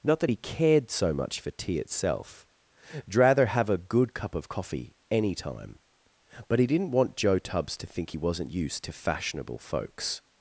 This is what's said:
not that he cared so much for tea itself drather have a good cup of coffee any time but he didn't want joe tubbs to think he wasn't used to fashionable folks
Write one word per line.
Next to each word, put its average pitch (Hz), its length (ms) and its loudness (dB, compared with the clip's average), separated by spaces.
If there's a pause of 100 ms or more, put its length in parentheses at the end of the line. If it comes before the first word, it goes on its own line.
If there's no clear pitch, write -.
not 156 160 2
that 160 100 2
he 120 80 2
cared 156 540 2
so 82 240 0
much 67 260 -2
for - 120 -6
tea - 280 -2
itself - 680 -4 (600)
drather 127 400 6
have 107 220 0
a 101 80 2
good 113 360 2
cup - 220 -8
of 78 120 -6
coffee - 480 -8 (160)
any 107 240 2
time 53 440 -10 (680)
but 117 120 2
he 123 80 6
didn't 165 240 0
want 127 260 2
joe 95 220 4
tubbs - 380 -4
to - 100 -10
think - 240 -8
he - 80 -10
wasn't 80 340 -2
used 80 340 -4
to - 80 -10
fashionable 62 680 -6
folks - 600 -6 (200)